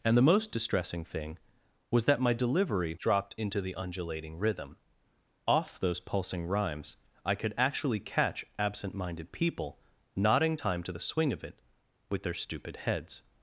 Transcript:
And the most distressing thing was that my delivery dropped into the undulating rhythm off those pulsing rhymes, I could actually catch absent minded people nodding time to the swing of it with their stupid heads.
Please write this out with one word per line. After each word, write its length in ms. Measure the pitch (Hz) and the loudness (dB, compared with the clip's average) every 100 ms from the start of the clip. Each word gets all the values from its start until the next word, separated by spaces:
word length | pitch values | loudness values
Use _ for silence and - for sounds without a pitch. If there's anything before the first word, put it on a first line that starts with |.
And 140 | 113 120 | 6 6
the 40 | |
most 300 | 135 202 214 | 8 6 2
distressing 540 | - - 92 87 85 | -4 0 0 0 -6
thing 320 | 82 82 76 - _ _ _ _ _ | -4 -6 -6 -10 _ _ _ _ _
was 160 | 120 | 2
that 160 | 113 139 | 4 2
my 120 | 123 | 2
delivery 600 | 120 120 151 185 101 85 | 2 2 0 0 0 0
dropped 420 | 82 113 101 - - | -2 2 2 0 -4
into 240 | 104 104 | -2 -2
the 140 | 92 | -2
undulating 600 | 87 92 87 85 80 78 80 | -4 -6 -4 -4 -6 -6 -2
rhythm 400 | 107 92 69 67 _ _ _ _ _ _ - | 0 0 -8 -12 _ _ _ _ _ _ 2
off 300 | 143 170 - | 2 2 -2
those 200 | 90 87 | 0 0
pulsing 460 | - 101 90 90 | -2 -2 0 -4
rhymes, 520 | 85 101 92 76 78 - _ _ | -2 0 0 -2 -8 -14 _ _
I 80 | - | -4
could 220 | 101 107 117 | -2 -2 0
actually 420 | 131 - 143 110 | 0 0 -2 -2
catch 460 | - - 117 - - - | -2 0 0 -2 -12 -4
absent 340 | 104 101 95 | -2 -2 -6
minded 380 | 95 90 82 82 | -4 -4 -4 -8
people 480 | - 170 - 73 - _ _ _ | 0 0 0 -6 -8 _ _ _
nodding 440 | - 107 127 160 156 | 0 4 4 4 2
time 260 | 104 87 | 0 0
to 100 | 85 | -2
the 80 | 90 | -4
swing 360 | - - 156 | -2 0 0
of 100 | 95 | 0
it 160 | 82 - _ _ _ _ _ | -6 -14 _ _ _ _ _
with 120 | 98 | -2
their 100 | 90 | -2
stupid 460 | 85 - 76 - 80 | -4 -4 -6 -8 -6
heads. 460 | - 90 80 - _ _ | -2 -2 -4 -14 _ _